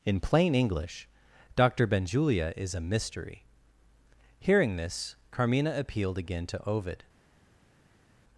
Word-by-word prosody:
In 100 Hz, -2 st, 0 dB
plain 150 Hz, -, +4 dB
English, 95 Hz, -10 st, -1 dB, 0.5 s
Doctor 125 Hz, -1 st, +5 dB
Benjulia 105 Hz, -, +1 dB
is 95 Hz, -1 st, -6 dB
a 95 Hz, -, -5 dB
mystery." 95 Hz, +6 st, -5 dB, 1.0 s
Hearing 185 Hz, -, +4 dB
this, 85 Hz, +2 st, -6 dB
Carmina 135 Hz, -, +1 dB
appealed 100 Hz, -9 st, -3 dB
again 85 Hz, -2 st, -6 dB
to -, -, -7 dB
Ovid. 105 Hz, -4 st, -4 dB
105 Hz, 105 wpm, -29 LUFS, 90-125 Hz, 1.0 s, Doctor